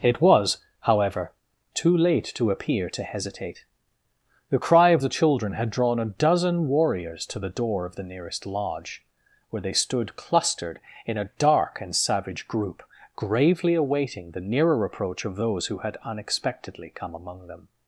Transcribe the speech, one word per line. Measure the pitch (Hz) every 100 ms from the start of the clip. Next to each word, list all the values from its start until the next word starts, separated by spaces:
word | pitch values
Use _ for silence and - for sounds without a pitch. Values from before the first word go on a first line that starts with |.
It | 123 120
was, | 180 131 98 - _ _
however, | - 107 101 92 85 _ _ _ _
too | - 170
late | 175 175 139 -
to | - 113
appear | 98 - 117 90
to | -
hesitate. | 98 104 98 - 90 - _ _ _ _ _ _ _ _ _
The | 127
cry | - 170 175
of | 165
the | 135
children | - 156 131 107
had | 87 117
drawn | 127 123 120
a |
dozen | 113 98 151 175 180 170 151
warriors | 143 160 95 85 82 -
to | 110
the | 95
door | 104 117 101
of | 90 -
the |
nearest | 92 92 85 - 101
lodge, | 98 98 82 - - _ _ _ _ _
where | 107
they | 95
stood | 90 - 127 113
clustered | - - 170 - - 85 80 - -
in | - 107
a | 104 _
dark | 147 147 - -
and | 95 -
savage | - 101 95 90 -
group, | 113 101 - - - - -
gravely | 101 113 151 175 170
awaiting | 170 139 143 139 - 85
the | 90
nearer | 92 123 165 135
approach | 98 - 98 90
of | 107
those | 95 113 95 -
who | 98
had | 110 -
unexpectedly | 117 107 104 - 131 113 - - 82
come | - 90
among | 85 90 90 90
them. | 85 87 _